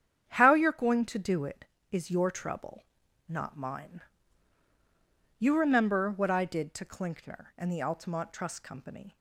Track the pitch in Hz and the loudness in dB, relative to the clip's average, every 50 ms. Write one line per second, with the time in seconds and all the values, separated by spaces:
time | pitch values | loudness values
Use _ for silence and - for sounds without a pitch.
0 | _ _ _ _ _ _ - - 240 262 302 311 320 320 302 - 247 233 240 240 | _ _ _ _ _ _ 4 8 8 10 10 8 6 2 2 2 0 2 2 2
1 | 233 - - 214 180 - 185 165 139 139 - _ - _ _ _ _ _ - 185 | 0 -2 -4 -6 0 0 0 0 0 -4 -8 _ -18 _ _ _ _ _ -6 -6
2 | 160 - 175 175 180 185 180 - - 156 - - - - - - _ _ _ _ | -4 -2 0 2 2 0 0 -4 -8 -6 -8 -8 -10 -14 -16 -18 _ _ _ _
3 | _ _ _ _ _ - 165 156 143 131 143 151 135 131 139 143 143 - 175 175 | _ _ _ _ _ -8 -6 -6 -6 -6 -8 -8 -8 -8 -8 -10 -14 -16 -20 -20
4 | - _ _ _ _ _ _ _ _ _ _ _ _ _ _ _ _ _ _ _ | -20 _ _ _ _ _ _ _ _ _ _ _ _ _ _ _ _ _ _ _
5 | _ _ _ _ _ _ _ _ 220 269 294 320 320 294 269 240 220 208 202 190 | _ _ _ _ _ _ _ _ 2 2 4 4 4 4 4 4 4 4 2 0
6 | 190 202 208 185 196 190 185 185 185 170 - 165 151 156 _ - 185 _ - - | 0 -2 0 0 0 2 2 0 0 -2 -2 -4 -4 -4 _ -12 -12 _ -10 -8
7 | 190 175 160 - - 139 - - - - _ - 170 175 175 160 127 143 165 - | -8 -8 -8 -10 -12 -16 -16 -16 -18 -20 _ -6 -4 -4 -2 -2 -2 -4 -4 -6
8 | - 180 170 165 165 - - - 185 160 - - - - - 135 - - - - | -6 -6 -6 -6 -6 -8 -8 -8 -8 -8 -8 -10 -14 -16 -16 -14 -14 -14 -16 -14
9 | 202 202 _ _ | -18 -18 _ _